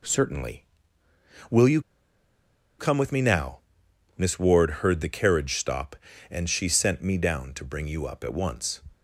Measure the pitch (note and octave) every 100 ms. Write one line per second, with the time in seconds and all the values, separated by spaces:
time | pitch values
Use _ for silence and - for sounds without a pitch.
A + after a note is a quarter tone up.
0 | - - C#3 - A#1+ G#1+ _ _ _ _
1 | _ _ _ - - A#2 B2+ D3+ - _
2 | _ _ _ _ _ _ _ _ - C#3+
3 | C3+ C#3 B2+ F2 C2 - _ _ _ _
4 | _ - F#2 - F2+ F2 E2 D#2 G2 E2+
5 | D#2 - G#2 E2 C#2+ - - C2 C2 -
6 | - - - E2+ E2+ - F2+ - G#2+ E2+
7 | F#2 F#2 E2+ D2+ B1+ C2+ C#2 D2 D2+ D#2
8 | C2+ - B1 C#2 F#2 A#1 - - - _